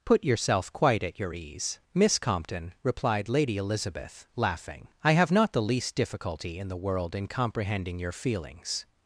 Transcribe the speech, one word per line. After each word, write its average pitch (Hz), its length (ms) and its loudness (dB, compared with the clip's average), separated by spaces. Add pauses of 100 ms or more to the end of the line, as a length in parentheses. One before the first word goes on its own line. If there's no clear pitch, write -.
Put - 180 6
yourself 110 480 2
quite 120 320 4
at 87 140 -6
your 90 160 -4
ease. 82 460 -8 (140)
Miss 214 260 4
Compton, 87 540 -2 (100)
replied 110 440 0
Lady 123 300 2
Elizabeth, 98 760 -4
laughing;" 90 520 -4 (160)
I 156 80 6
have 165 180 6
not 208 220 4
the 120 100 2
least 117 320 0
difficulty 90 640 -4
in 98 100 -6
the 92 80 -4
world 92 380 -2
in 98 140 -4
comprehending 98 720 -2
your 87 140 -4
feelings. 85 760 -4 (200)